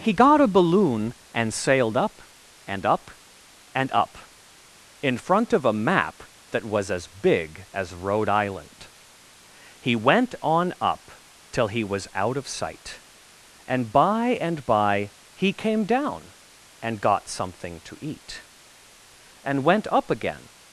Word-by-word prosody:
He 225 - +2
got 285 +8 +8
a 280 - +7
balloon 175 - +3 0.2
and 115 -2 0
sailed 120 +1 +2
up - - -1 0.5
and 100 -1 -5
up - - +1 0.6
and 130 0 0
up, - - 0 0.8
in 130 -4 0
front 190 - +1
of 225 - +3
a 105 - +2
map - - +1 0.3
that - - -3
was 105 -3 -2
as 90 0 -4
big 95 -1 -1
as 95 -2 -6
Rhode 100 +4 -2
Island. 100 -2 -2 0.9
He 125 - +1
went 220 - +4
on 170 +4 +1
up - - -2 0.4
till - - +1
he 115 -1 -3
was 100 -2 -5
out 125 +3 -2
of 135 -2 -6
sight, - - -8 0.7
and 125 -3 -2
by 210 - +4
and 165 -6 -4
by 100 -1 +2 0.2
he 190 +1 0
came 220 +2 -1
down 250 +7 -2 0.5
and 115 -2 -5
got - - +1
something 85 -2 -8
to - - -16
eat - - -11 1.0
and 140 -1 -1
went 190 +6 +4
up 270 0 +2
again. - - -4
125 Hz, 140 wpm, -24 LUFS, -, 1.0 s, got